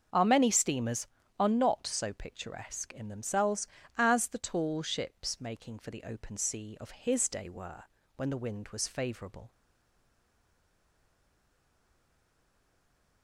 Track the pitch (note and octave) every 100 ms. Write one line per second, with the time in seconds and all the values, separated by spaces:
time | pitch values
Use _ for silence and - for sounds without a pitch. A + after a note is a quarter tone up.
0 | _ F3+ G3 C4+ B3 - - C3+ A#2 A#2+
1 | - _ _ - G3+ A3+ B3+ - - -
2 | A3 - - - A2+ F#2 - - - -
3 | G#2+ G2+ - G3 G#3 G#3 - - - -
4 | A#3 A#3+ - B3+ - F3 D#3 D#3 D#3 -
5 | - _ - - A#2+ A2+ - A2 - A2
6 | - A2+ - G2+ - A2+ G#2+ G#2+ A2 -
7 | - B3+ - G2+ F2+ F2 F2+ - - _
8 | _ - C3+ C3+ A#2 G#2 G#2 A2 - -
9 | B2+ A2+ G2 - A2+ _ _ _ _ _
10 | _ _ _ _ _ _ _ _ _ _
11 | _ _ _ _ _ _ _ _ _ _
12 | _ _ _ _ _ _ _ _ _ _
13 | _ _